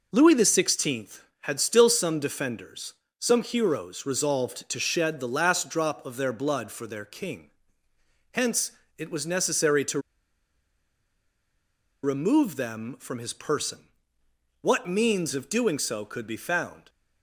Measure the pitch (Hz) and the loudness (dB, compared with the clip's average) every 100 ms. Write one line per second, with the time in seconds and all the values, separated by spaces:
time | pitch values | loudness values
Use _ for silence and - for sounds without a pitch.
0 | _ 208 320 269 202 - 180 - 160 120 | _ 8 8 8 6 4 2 0 -2 -4
1 | 101 - _ _ - 139 - 226 233 233 | -8 -20 _ _ -6 -2 4 6 8 6
2 | 170 160 139 - 135 113 90 - - _ | 0 0 -4 -4 -6 -6 -12 -14 -16 _
3 | _ _ - 240 - 240 214 127 90 - | _ _ 2 2 2 0 2 0 -4 -8
4 | 139 127 147 139 123 - - 127 - 175 | -4 -2 0 0 -2 -6 -10 -6 -2 0
5 | 160 151 123 135 170 175 135 160 160 143 | 0 -2 -4 0 2 2 -2 -2 -2 -4
6 | 139 123 135 113 143 139 107 - 113 107 | -10 -4 -4 -2 -2 -2 -4 -12 -10 -10
7 | 104 - 190 101 76 _ _ _ _ _ | -12 -10 -10 -10 -16 _ _ _ _ _
8 | _ _ _ - 247 - - _ _ - | _ _ _ -2 0 0 -4 _ _ -14
9 | 160 165 156 180 175 156 156 147 135 151 | -8 -6 -4 -2 -2 2 2 2 0 -6
10 | - _ _ _ _ _ _ _ _ _ | -8 _ _ _ _ _ _ _ _ _
11 | _ _ _ _ _ _ _ _ _ _ | _ _ _ _ _ _ _ _ _ _
12 | 139 139 175 311 254 131 120 110 113 143 | -4 0 2 4 2 -2 -6 -6 -10 -12
13 | - 123 117 - - 139 - - _ _ | -10 -10 -8 -10 -2 -2 -2 -8 _ _
14 | _ _ _ _ _ _ 165 247 180 185 | _ _ _ _ _ _ 2 2 0 0
15 | 233 196 156 135 127 226 233 143 - 110 | 2 2 -2 -6 -2 0 0 0 -4 -6
16 | 104 127 110 110 - 175 117 80 _ _ | -8 -10 -8 -10 -2 -2 -2 -10 _ _
17 | _ _ | _ _